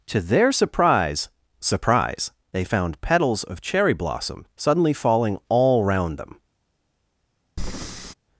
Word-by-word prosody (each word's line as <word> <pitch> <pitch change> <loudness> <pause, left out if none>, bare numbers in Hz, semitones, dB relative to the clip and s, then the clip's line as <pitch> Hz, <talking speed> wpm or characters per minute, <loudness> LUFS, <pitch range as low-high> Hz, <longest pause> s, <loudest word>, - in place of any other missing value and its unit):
To 110 - -1
their 200 - +3
surprise 175 - +2 0.3
surprise, - - 0 0.2
they 95 0 -3
found 90 -3 -3
petals 140 - +1
of 90 -1 -13
cherry - - +1
blossom - - -7
suddenly 150 +1 +2
falling 115 -7 0
all 125 -1 +4
round 90 -6 -1
them. 65 - -15
115 Hz, 105 wpm, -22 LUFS, 90-150 Hz, 0.3 s, all